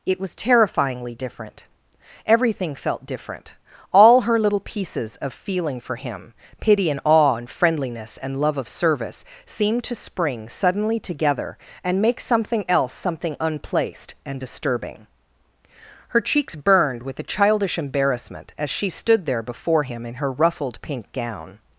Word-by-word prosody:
It 185 0 -1
was 190 -2 -3
terrifyingly 140 - +2
different. 115 -2 -10 0.6
Everything 220 - +2
felt 135 - -5
different. - - -9 0.4
All 225 +6 +10
her 230 0 +1
little 205 -2 +1
pieces 165 - -3
of 140 - -6
feeling 170 - -4
for 125 +1 -7
him, 115 -4 -10 0.3
pity 205 -5 +3
and 140 -2 -2
awe 155 -4 +6
and 120 +1 -9
friendliness 130 -9 -1
and 135 +1 -6
love 150 -1 +1
of 135 - -5
service, 160 -3 +1 0.2
seemed 230 - 0
to 240 - -2
spring 135 - -2
suddenly 205 - +1
together 150 -7 -1 0.3
and 180 +2 0
make 235 +3 +1
something 225 -3 +2
else 135 -8 +2
something 165 -3 0
unplaced 155 -2 -3
and 135 -1 -8
disturbing. 125 -2 -3 1.0
Her 235 - +3
cheeks 285 - +1
burned 145 -6 +3
with 135 +1 -9
a - - -5
childish 205 -3 +2
embarrassment 140 -4 -2
as 150 -2 -3
she 200 - +1
stood 225 0 +3
there 125 -5 -1
before 150 +7 -1
him 120 -3 -9
in 120 - -9
her 140 0 -3
ruffled 150 -3 -1
pink 130 -8 -9
gown. 115 -5 -8
155 Hz, 150 wpm, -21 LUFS, 130-200 Hz, 1.0 s, All